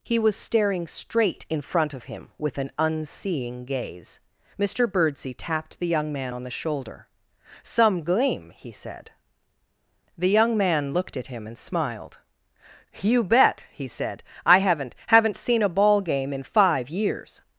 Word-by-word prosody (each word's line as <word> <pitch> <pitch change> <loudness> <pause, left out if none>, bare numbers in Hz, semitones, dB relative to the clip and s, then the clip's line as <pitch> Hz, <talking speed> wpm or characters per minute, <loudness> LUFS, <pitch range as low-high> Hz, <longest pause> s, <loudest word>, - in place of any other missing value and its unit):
He 235 -1 0
was 220 -2 +4
staring 200 -6 +3
straight 220 +2 0
in 160 -2 -2
front 155 +1 -1
of 130 -3 -11
him - - -12
with 150 -3 -4
an 135 0 -4
unseeing 155 -5 -2
gaze. 125 - -6 0.4
Mister 205 +5 +1
Birdsey 155 - -1
tapped 155 +4 -5
the 175 - -2
young 155 -3 -1
man 130 -3 -5
on 125 0 -8
the 125 - -9
shoulder. 140 -5 -6 0.5
'Some 215 -7 +4
game!' 195 - -1
he - - -14
said. - - -8 1.1
The 180 +1 +2
young 220 +3 +4
man 160 -8 0
looked 180 +1 -2
at 130 - -6
him 120 -5 -10
and 115 +1 -12
smiled. 145 - -2 0.8
'You 235 +4 +3
bet,' 230 +6 +4
he 140 - -8
said. 120 - -3 0.2
'I 180 +2 +9
haven't 165 -10 -1
haven't 225 -3 +6
seen 235 -3 +2
a 200 - +3
ball 205 +3 +4
game 140 -6 -2
in 135 0 -6
five 165 - +2
years.' 200 +6 -4
165 Hz, 160 wpm, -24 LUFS, 135-205 Hz, 1.1 s, I